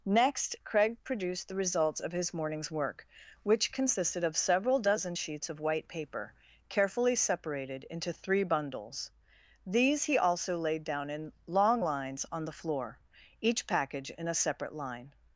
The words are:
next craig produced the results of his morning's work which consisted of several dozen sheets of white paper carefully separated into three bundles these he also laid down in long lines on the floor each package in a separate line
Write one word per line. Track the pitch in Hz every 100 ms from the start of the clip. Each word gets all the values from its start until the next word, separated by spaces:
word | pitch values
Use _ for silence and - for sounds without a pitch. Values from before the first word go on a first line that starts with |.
next | 190 214 262 - - -
craig | - 214 220 233
produced | - 240 180 180 -
the | 190
results | 185 180 156 151
of | 170
his | 175 180
morning's | 165 156 156 151
work | 156 135 - - - - -
which | 202 220 -
consisted | - 262 202 175 180
of | 170
several | 160 - 185 220 262
dozen | 202 208 180
sheets | 175 - 151 -
of | 151
white | 156 160 -
paper | 170 147 117 104 - - - _
carefully | - 196 247 247 240
separated | - 180 160 143 135 135 -
into | 165 175
three | - - 196
bundles | 190 156 143 127 107 135 - _ _ - _ _
these | - 214 254 294
he | - 285
also | 180 175 - 170
laid | 160 160
down | 156 143 143
in | 151 156 -
long | - 180 208 240
lines | 170 143 135 135 -
on | 165
the | 160 -
floor | 165 143 117 - _ - - _
each | 220 233
package | - 170 139 139 139
in | - 170
a |
separate | 165 160 143 143
line | 151 135 120 139 - _